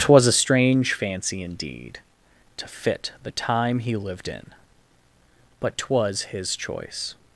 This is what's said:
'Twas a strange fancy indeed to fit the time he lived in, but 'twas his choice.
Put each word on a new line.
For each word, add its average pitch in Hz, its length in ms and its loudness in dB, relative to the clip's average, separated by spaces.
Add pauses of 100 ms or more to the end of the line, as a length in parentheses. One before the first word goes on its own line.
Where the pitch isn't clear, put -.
'Twas 139 240 10
a 120 60 6
strange 127 640 4
fancy 95 500 -6
indeed 65 560 -10 (580)
to - 100 -12
fit - 440 -4 (120)
the - 60 -8
time 120 480 0
he 117 180 -2
lived 98 320 -8
in, 67 140 -10 (1160)
but - 180 -4
'twas 107 540 0
his 95 240 -6
choice. - 580 -10 (220)